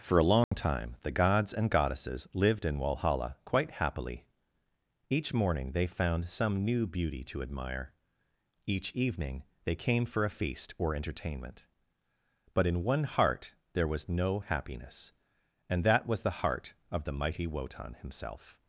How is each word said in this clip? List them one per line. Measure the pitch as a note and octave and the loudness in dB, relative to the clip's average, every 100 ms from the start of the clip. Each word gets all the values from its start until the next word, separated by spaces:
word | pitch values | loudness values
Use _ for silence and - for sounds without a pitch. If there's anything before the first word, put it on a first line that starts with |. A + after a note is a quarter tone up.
For | - F2+ | 4 6
a | |
long | D#2+ A2 A#2+ | 8 6 4
time | - E2 C2 A#1 B1 | 0 0 -2 -4 -8
the | D2+ | -4
gods | - F2+ G#2 G#2 | 2 4 4 2
and | G#2+ A2 | -2 2
goddesses | E2+ C#2+ C2 - B1+ - | 4 2 0 -4 -6 -4
lived | F#2 G2+ A2 | 2 4 4
in | E2 D2 | -2 0
Walhalla | C#2 C#2 E2 C2+ A#1+ - | 0 0 2 0 -2 -8
quite | - B2+ D3+ | -2 0 0
happily. | - D2+ C2+ B1 A#1+ _ _ _ _ _ _ _ _ _ | -2 -2 -2 -8 -8 _ _ _ _ _ _ _ _ _
Each | C#3+ D3+ | -2 0
morning | A#2+ F#2+ D#2 C2 | 2 2 2 0
they | D#2+ F2+ | 0 0
found | - F2 E2+ F2 | 0 0 2 -2
some | - A2 G2 | 0 2 2
new | G2+ A#2+ G#2+ | 2 2 0
beauty | F2 E2 C2+ | 0 -2 -2
to | C2 C#2 | -6 -6
admire. | C2 C#2 B1+ C2 C2 _ _ _ _ _ _ _ | -6 -6 -4 -6 -8 _ _ _ _ _ _ _
Each | - G2 - | -4 -2 -2
evening | B2 B2+ F2 C#2+ C2+ - _ | -2 -2 -2 -6 -6 -12 _
they | - | -4
came | E2+ - A#2+ | -2 2 2
for | A#2+ A2 | 2 0
a | G#2 | -2
feast | - D#2+ B1+ - - | -2 -4 -4 -8 -2
or | E2 | -2
entertainment. | D2+ D#2+ - E2+ C#2 B1 - _ _ _ _ _ _ _ _ _ | 0 -4 -6 -6 -6 -10 -14 _ _ _ _ _ _ _ _ _
But | - F2+ | 2 2
in | F2 | 2
one | G2 C#3+ | 2 0
heart | D3 - F2 A#1 - _ _ | 0 4 2 2 -10 _ _
there | F2 D#2+ | 0 2
was | D#2 - | 0 0
no | F2 F#2 G2+ | 0 0 0
happiness, | - D2 - B1 A#1+ - - _ _ _ _ _ _ | -2 -4 -4 -12 -10 -10 -10 _ _ _ _ _ _
and | F2+ | 2
that | G2 A2+ - | 4 4 2
was | A2 | -2
the | - - | -2 -2
heart | E2 B1+ - _ _ | -2 -2 -8 _ _
of | F2 | -6
the | D2+ | -4
mighty | C#2+ D2+ D#2 E2+ | -2 -2 -2 -4
Wotan | D2+ C2 - - - | -4 -6 -10 -12 -10
himself. | C2 - B1 G1+ - - | -8 -6 -6 -10 -16 -20